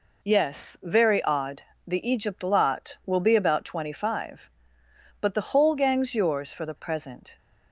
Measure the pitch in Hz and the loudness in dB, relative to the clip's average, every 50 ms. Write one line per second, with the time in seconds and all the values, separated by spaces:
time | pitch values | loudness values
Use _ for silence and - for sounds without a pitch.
0 | _ _ _ _ _ 202 208 202 165 139 143 - - - - - - 170 170 226 | _ _ _ _ _ 2 2 2 2 2 0 0 0 0 -2 -4 -6 0 2 4
1 | 233 220 208 196 - - 147 143 135 135 139 - - _ _ _ _ - 175 185 | 4 4 2 2 2 0 0 0 -2 -4 -8 -12 -16 _ _ _ _ -6 -6 -4
2 | - 233 254 220 - 214 180 _ - 185 202 190 160 135 131 - _ - - _ | -2 -2 -2 -2 -2 -6 -6 _ -2 0 2 4 4 2 0 -2 _ -14 -16 _
3 | _ - 185 185 180 220 226 214 180 165 151 - - - - 170 156 151 147 - | _ -2 -2 2 4 4 4 4 4 2 0 0 -2 -6 -8 -6 -6 -6 -6 -4
4 | - 220 220 147 80 - - - - _ _ _ _ _ _ _ _ _ _ _ | -4 -4 -4 -4 -6 -8 -14 -20 -20 _ _ _ _ _ _ _ _ _ _ _
5 | _ - _ _ - 202 - 214 190 - - 277 302 311 311 262 277 269 262 262 | _ -20 _ _ -4 -2 -2 -2 -6 2 4 4 4 4 4 2 0 2 2 0
6 | 262 247 - 226 190 165 147 139 143 - - - 165 151 156 _ - - 160 156 | -2 -2 0 0 0 2 0 -2 -4 -8 -8 -8 -8 -8 -8 _ -6 -6 -4 -4
7 | - 135 123 - - - - _ _ _ _ _ _ _ | -6 -10 -12 -14 -16 -20 -20 _ _ _ _ _ _ _